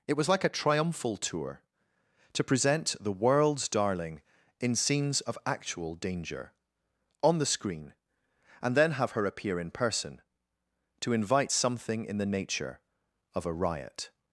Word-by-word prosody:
It 145 - 0
was 155 - +2
like 190 0 +4
a 170 - +4
triumphal 150 -8 +1
tour. - - -5 0.7
To - - +1
present 140 +3 +3
the 105 +1 -3
"world's 135 +6 +4
darling" 90 -7 -1 0.4
in 120 -1 0
scenes 145 +2 +3
of - - -7
actual 85 -2 -4
danger, 85 -2 -7 0.7
on 165 +1 +5
the 145 - +1
screen, 80 - -2 0.7
and 125 +1 -1
then 155 +2 +7
have 125 -4 0
her 110 -5 -1
appear 90 -2 -3
in 85 -1 -7
person, 70 -3 -2 0.8
to 120 - 0
invite 120 +5 +3
something 115 -2 +1
in 100 - -6
the 100 - -1
nature 95 -2 -3 0.5
of 90 - -4
a 85 - -2
riot. 85 -1 -4
115 Hz, 145 wpm, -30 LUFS, 90-140 Hz, 0.8 s, then